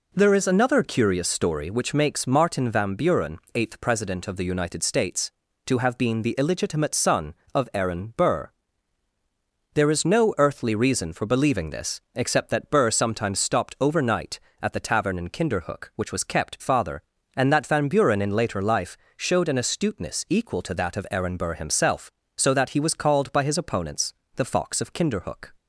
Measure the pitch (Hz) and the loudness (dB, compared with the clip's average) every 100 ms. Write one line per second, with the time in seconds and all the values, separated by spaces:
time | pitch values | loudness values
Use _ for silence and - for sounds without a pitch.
0 | _ 180 202 202 190 185 254 277 - - | _ 2 4 4 4 4 4 4 2 2
1 | 104 90 85 - 92 76 78 113 - 143 | 2 2 -2 0 0 0 -2 -4 0 0
2 | 147 - - 139 170 - 123 110 101 98 | 0 0 2 2 2 0 0 0 -2 0
3 | 156 147 76 80 - 120 110 - - 113 | 2 2 0 -8 -6 -4 -4 -4 -2 -2
4 | 98 92 95 95 90 92 87 85 - 143 | -2 -4 -4 -4 -2 -2 -4 -4 -2 0
5 | 95 - - _ _ _ - 127 127 120 | -2 -4 -8 _ _ _ -2 2 2 0
6 | 120 113 110 127 147 180 202 151 151 - | -2 0 -2 0 -2 0 -2 -2 -2 0
7 | 196 123 78 - _ - 120 101 92 87 | 2 0 -2 -14 _ -4 -2 -2 -2 -2
8 | 107 - 175 82 - _ _ _ _ _ | -6 0 2 2 -4 _ _ _ _ _
9 | _ _ _ _ _ _ _ 151 147 151 | _ _ _ _ _ _ _ 2 2 2
10 | 160 226 220 - 143 - 120 107 131 127 | 2 4 4 4 2 2 -2 2 2 2
11 | 85 78 107 127 147 101 80 62 69 - | -4 -6 -2 2 2 0 -4 -6 -8 -8
12 | _ - 117 135 - 117 - 147 117 - | _ -6 0 0 0 -4 2 2 4 2
13 | 117 107 101 98 - 127 - - 143 160 | -2 -2 -4 -2 0 -2 -2 -2 0 2
14 | 123 101 - - _ _ 104 101 - 113 | 0 0 -4 -14 _ _ -6 -6 0 0
15 | 101 92 87 - 165 101 - - - - | 0 -4 -6 -4 -2 -2 -4 -12 -12 -6
16 | 104 - - 160 - - - 127 90 71 | -6 -4 -2 -2 -4 -8 0 0 0 -8
17 | _ _ _ - 131 151 127 151 143 185 | _ _ _ 0 2 2 2 0 2 2
18 | 175 101 101 101 117 98 101 110 90 - | 4 2 0 0 0 0 0 0 -2 -14
19 | _ - - 180 170 131 120 - 208 - | _ -10 0 2 2 0 -2 -2 -2 -2
20 | 80 - - 196 - 90 - 87 87 104 | -8 -8 -2 -2 0 -6 -4 -4 -4 -4
21 | 92 98 90 90 87 82 78 - 156 85 | -4 -4 -2 -2 -4 -4 -4 0 0 0
22 | - _ _ - 139 135 127 147 160 - | -8 _ _ -2 2 2 2 0 -2 0
23 | 151 147 139 147 139 151 - 101 80 76 | 2 2 2 0 0 -2 -2 -4 -4 -6
24 | - _ _ - 131 98 - - - - | -6 _ _ -6 0 0 -2 -6 -6 -2
25 | 165 104 - - - - | -2 -2 -6 -12 -16 -20